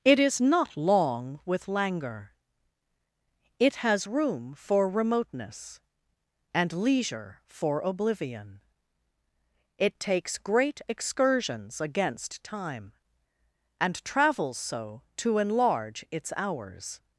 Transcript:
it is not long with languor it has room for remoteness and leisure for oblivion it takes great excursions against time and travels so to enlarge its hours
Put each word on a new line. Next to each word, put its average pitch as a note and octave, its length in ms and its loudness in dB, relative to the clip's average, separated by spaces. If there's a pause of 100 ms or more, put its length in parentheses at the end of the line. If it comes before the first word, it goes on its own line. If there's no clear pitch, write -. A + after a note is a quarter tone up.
it C4+ 160 8
is C#4 220 4
not D4 340 4
long D3 680 2
with F3+ 220 -2
languor E3+ 640 -4 (1300)
it C4+ 180 4
has G#3 300 2
room G3+ 500 -2
for G3 320 2
remoteness A3 960 -2 (720)
and E3+ 180 2
leisure F3 760 -2
for D3+ 360 -2
oblivion D#3+ 800 -4 (1160)
it G3+ 220 0
takes - 380 -2
great B3 500 0
excursions A3+ 920 -2
against D3+ 600 -4
time C#3 520 -10 (840)
and F3 240 0
travels C4 540 2
so A2+ 460 -8 (160)
to A3+ 200 2
enlarge G#3 720 0
its - 240 -6
hours B2 680 -6 (160)